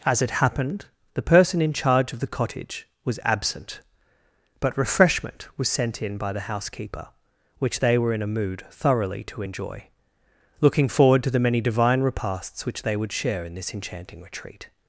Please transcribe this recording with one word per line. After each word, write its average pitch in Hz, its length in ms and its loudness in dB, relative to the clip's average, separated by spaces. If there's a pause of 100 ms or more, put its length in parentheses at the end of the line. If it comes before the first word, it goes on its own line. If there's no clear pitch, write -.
As 131 200 2
it - 80 -2
happened, 139 540 0 (280)
the 135 80 -4
person 170 400 6
in 156 120 0
charge 131 380 2
of 117 100 -8
the 135 120 -6
cottage - 540 -6 (180)
was 113 180 -4
absent, - 580 -4 (760)
but 131 160 0
refreshment - 720 2 (100)
was 135 120 -2
sent 117 320 -4
in 104 160 -6
by 101 160 -4
the 98 140 -6
housekeeper, 104 640 -8 (500)
which - 220 -2
they 120 180 4
were 117 140 0
in 107 100 -2
a 104 40 -2
mood 104 440 -4
thoroughly 107 540 0
to - 180 -10
enjoy, 95 460 -10 (760)
looking 143 260 6
forward 131 360 6
to 131 60 0
the 123 100 2
many 120 200 2
divine 120 400 2
repasts 110 640 -4
which - 200 -6
they 107 120 -2
would 104 160 -4
share 98 320 -4
in 85 120 -10
this - 180 -8
enchanting 87 480 -12
retreat. - 480 -16 (180)